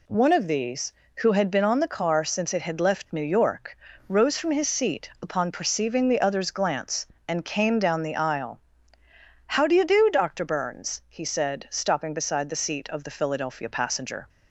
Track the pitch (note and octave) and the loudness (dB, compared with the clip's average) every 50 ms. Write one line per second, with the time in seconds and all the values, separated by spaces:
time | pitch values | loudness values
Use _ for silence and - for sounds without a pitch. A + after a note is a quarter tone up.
0 | _ _ G#3 G#3 B3 D4 F4 E4+ G#3 D#3+ D#3 C#3 B2+ A#2+ B2 C3 - - _ _ | _ _ 2 4 4 6 4 4 2 0 0 0 0 -4 -4 -6 -8 -10 _ _
1 | _ _ _ - - A3+ G3+ G3+ G#3 F#3+ F#3+ G3 G3+ G#3 A#3 C4+ E4 D#4+ - - | _ _ _ 0 2 2 4 4 2 2 2 2 2 4 2 2 0 -2 -2 -2
2 | F#3 E3 D#3 D#3 D#3+ - - - F3 - - F3 D#3+ E3 E3 D#3+ E3+ F#3+ G3 - | 0 2 2 2 2 0 -4 -4 -4 -2 -4 -4 -4 -4 -2 2 2 2 2 0
3 | - _ - D#3 D3+ D3 F3 A3 G#3+ C3 F#2+ - _ - - _ - - - - | -6 _ -6 -4 -2 0 2 2 2 2 0 -4 _ -20 -20 _ -20 -20 -20 -20
4 | _ - F#3+ G3+ A3+ D4 C#4+ - - E4 D4 C#4+ D4+ - - - C4+ G#3 D3 - | _ -2 2 4 4 4 2 -2 -2 0 0 0 0 -2 -2 -2 -2 -2 -2 -4
5 | - - - _ - - - F#3 F3 F3+ F3 - D#3+ - - - G#3+ A3+ A3+ B3+ | -8 -16 -14 _ -14 -4 -2 0 0 0 -4 -4 -4 -4 -2 -2 -2 0 0 2
6 | B3+ B3+ B3 - - G3 G3 F#3+ F#3 - - F#3+ G3 F3+ D3 B2 - - - - | 2 2 2 4 2 2 2 0 -2 -2 -2 -2 0 0 0 -4 -4 -6 -8 -8
7 | - _ - _ _ - E3+ F3 D#3 - - G#3 G#3+ A3 A#3 A3+ G3+ F3 E3 D#3+ | -8 _ -18 _ _ -4 -4 -4 -4 -4 -2 0 2 2 2 2 2 2 2 0
8 | D#3+ D#3 D3 - D#3 D#3+ D3+ C#3 C3 A2+ A2+ _ _ _ _ _ _ _ _ _ | -2 -4 -2 -2 0 0 0 -2 -4 -8 -10 _ _ _ _ _ _ _ _ _
9 | _ _ _ - - - _ _ _ - - - D4 D#4 E4+ F4+ F#4 D#4+ G4 G#4 | _ _ _ -20 -20 -20 _ _ _ -4 0 2 4 6 6 4 6 6 6 6
10 | A4 G#4+ F#4 - F3+ D#3+ - - F3 D#3 D#3 C#3+ B2+ B2 - - - - - - | 6 6 6 4 2 0 -2 -6 -4 -2 -2 -2 -2 -6 -8 -10 -10 -10 -10 -10
11 | _ _ - - E3 - - E3 D3 C#3 C#3 - - - - - - - E3 D3 | _ _ -12 -10 -8 -4 -2 -2 -2 -2 -2 -6 -10 -8 -8 -4 0 0 0 0
12 | - D#3 D3+ D#3+ D3 - D#3+ C#3+ D3 D3 - - - - D#3 C#3+ - - - D3+ | 0 -4 -4 -4 -2 -2 -2 -2 -2 -2 -4 -4 -4 -4 -4 -6 -6 -8 -10 -8
13 | C#3+ C#3+ - - D#3 C#3 C#3 C3+ C3+ B2+ - - A#2 A2+ - - B2 A#2+ - - | -8 -10 -4 -2 -2 -2 0 -2 -4 -6 -8 -8 -10 -8 -4 -4 -4 -2 -4 -6
14 | C3 - A#2+ G2+ - _ _ _ _ _ | -6 -8 -10 -10 -12 _ _ _ _ _